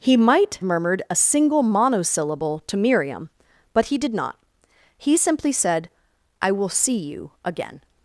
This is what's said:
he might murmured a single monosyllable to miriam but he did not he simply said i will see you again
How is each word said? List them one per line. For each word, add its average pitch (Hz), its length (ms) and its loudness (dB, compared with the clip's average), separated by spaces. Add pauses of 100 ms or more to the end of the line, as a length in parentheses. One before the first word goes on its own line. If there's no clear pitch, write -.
he 254 140 4
might 262 460 4
murmured 175 480 -2
a 175 60 -4
single 294 440 2
monosyllable 170 1040 0
to 196 100 -6
miriam 160 540 0 (420)
but 226 140 2
he 277 100 -2
did 240 180 -4
not 143 220 -4 (600)
he 294 200 2
simply 311 380 0
said 170 360 -2 (540)
i 196 80 0
will 196 180 -2
see 240 300 -2
you 151 320 -10 (120)
again - 380 -8 (240)